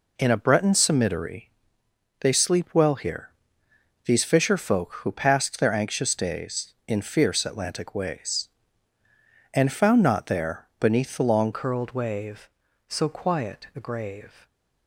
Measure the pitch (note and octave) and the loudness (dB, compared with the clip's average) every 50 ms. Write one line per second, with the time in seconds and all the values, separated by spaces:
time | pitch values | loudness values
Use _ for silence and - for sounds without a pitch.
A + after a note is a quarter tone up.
0 | _ _ _ - C#3 B2 A#2 G#2 _ - C#3 - F#3+ G3 G3 - - - D#3+ C3 | _ _ _ 0 2 2 2 4 _ 4 4 6 6 2 2 2 2 2 2 2
1 | A#2 G2+ F2+ E2 E2 - F2+ - - _ _ _ _ _ _ _ _ _ _ _ | 2 2 0 -2 -6 -8 -10 -14 -16 _ _ _ _ _ _ _ _ _ _ _
2 | _ _ _ _ - C3+ - - - - F3+ F3+ E3+ _ - E3+ D#3 D3+ C#3 - | _ _ _ _ -2 0 2 2 0 2 0 -2 -2 _ 2 4 4 4 2 -2
3 | - E2+ D#2+ - - - _ _ _ _ _ _ _ _ _ _ _ _ _ _ | -4 -6 -8 -8 -12 -16 _ _ _ _ _ _ _ _ _ _ _ _ _ _
4 | _ - B2 A2+ - - - E3 - - G#3 F3 - - G#2 F2+ F2+ - - - | _ 0 2 2 2 4 2 2 4 2 -2 -2 0 0 0 0 0 -6 -12 -8
5 | - G2+ - - - C#3 C#3 C#3 - - - - C#3 A#2 G#2 G#2+ G#2+ - - - | -8 -8 -8 0 2 2 2 2 0 -6 -4 -2 0 0 0 0 -2 -4 -4 -4
6 | C3+ - - - F#2+ F2 D#2+ D#2+ E2+ F2 - - - - _ _ _ - A2+ G2+ | -4 -4 -4 -2 -4 -4 -4 -6 -8 -8 -10 -10 -10 -12 _ _ _ -4 -4 -4
7 | - - - D#3+ D3 G2 F2 - - - - G#2+ F#2 F2+ - - F2+ - - G#2 | -4 -2 2 2 2 2 2 -2 -4 -4 -6 -6 -8 -8 -8 -10 -12 -8 -8 -6
8 | F#2+ E2+ C#2+ - _ - - - - _ _ _ _ _ _ _ _ _ _ _ | -6 -6 -8 -10 _ -6 -6 -6 -8 _ _ _ _ _ _ _ _ _ _ _
9 | _ _ _ _ _ _ _ _ _ _ - C#3 C3+ C3+ - - G#3 G#3 A#3+ B3 | _ _ _ _ _ _ _ _ _ _ 0 2 2 2 2 2 4 6 6 6
10 | G3 C#3 G#2+ F2+ - - G#2 F2 D#2+ D#2+ E2+ - _ _ _ _ - A2 A2 A#2+ | 6 4 2 2 -2 -2 -2 -2 -2 -4 -6 -10 _ _ _ _ 0 2 2 2
11 | C3 - - - C3+ A#2+ A2 G#2+ A2 A2 A2 - - C3 B2+ B2 B2 A#2 - B2+ | -2 -4 -4 -2 0 2 2 2 0 -2 -4 -6 -6 -4 -4 -4 -6 -6 -6 -6
12 | A#2+ A2+ G#2+ G2+ G#2+ G#2+ G#2 - - _ _ _ _ _ _ _ _ _ - - | -6 -6 -6 -6 -8 -10 -14 -16 -20 _ _ _ _ _ _ _ _ _ -4 -4
13 | E3 D3 - - - F#3 F3 D#3 A#2+ G2+ - _ - - _ C3 A2 - A#2+ A#2 | -4 -4 -4 -4 -2 -2 -2 -2 -4 -6 -8 _ -20 -16 _ -14 -10 -8 -8 -6
14 | A2 G2+ G2 G#2 - - - - _ _ _ _ _ _ _ _ _ | -6 -8 -10 -14 -18 -20 -20 -20 _ _ _ _ _ _ _ _ _